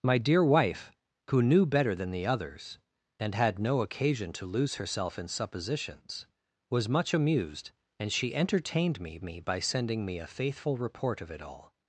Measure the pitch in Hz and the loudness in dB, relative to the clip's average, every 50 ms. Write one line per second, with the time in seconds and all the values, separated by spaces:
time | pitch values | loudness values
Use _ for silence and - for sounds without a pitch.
0 | - 131 127 123 110 139 156 180 175 143 143 160 127 92 85 - - - _ _ | 4 4 2 4 4 4 4 6 6 8 6 6 6 4 0 -4 -12 -18 _ _
1 | _ _ _ _ _ - 139 127 120 120 151 190 196 147 131 143 143 117 95 87 | _ _ _ _ _ 2 2 4 6 8 8 6 6 6 4 2 2 2 0 -2
2 | 95 92 92 90 90 110 131 113 85 71 71 - - - - _ _ _ _ _ | -4 -4 -2 -2 0 0 -2 -2 -4 -8 -10 -14 -16 -16 -18 _ _ _ _ _
3 | _ _ _ - 107 110 101 107 120 110 95 98 104 117 139 131 107 - - - | _ _ _ -6 -4 -4 2 2 2 2 2 2 0 0 2 0 0 -2 -4 -2
4 | 104 147 139 110 101 85 85 - 98 90 95 117 143 139 - - 101 - - 107 | 0 0 0 0 -4 -8 -6 -8 -8 -4 -2 0 0 -2 -2 -6 -6 -6 -4 -2
5 | 92 87 - - 90 87 - - 110 95 - 92 85 104 143 147 - - - - | -4 -4 -4 -6 -8 -8 -4 -6 -6 -6 -6 -8 -6 -4 -4 -4 -6 -10 -12 -16
6 | _ - - - - _ _ _ _ _ _ _ _ _ 123 123 110 113 131 165 | _ -14 -14 -14 -14 _ _ _ _ _ _ _ _ _ 0 0 2 2 0 0
7 | 170 - - 160 147 151 160 127 90 76 76 - - - _ _ _ _ _ _ | 2 2 2 2 4 4 4 2 0 -2 -6 -14 -16 -16 _ _ _ _ _ _
8 | 107 107 - - 127 120 - 143 170 - - 185 151 - - 160 175 175 156 87 | -6 -4 -2 -2 -2 -2 0 0 0 2 2 0 -2 0 0 0 2 2 -2 -4
9 | 90 80 80 82 87 87 82 87 - - 92 92 - - - 131 123 113 113 110 | -6 -10 -10 -10 -10 -10 -10 -6 -4 -2 -2 -2 -2 -2 -2 -2 -2 0 -2 -2
10 | 104 95 90 85 82 - - - 127 139 139 - - 151 139 120 123 113 - - | -2 -4 -4 -6 -8 -10 -6 -4 -4 -4 -4 -2 -2 -2 -2 0 -2 -6 -4 -4
11 | - 127 107 - 90 82 80 71 78 80 - - - - _ _ _ | -2 -2 -2 -4 -8 -10 -10 -12 -10 -12 -14 -16 -18 -20 _ _ _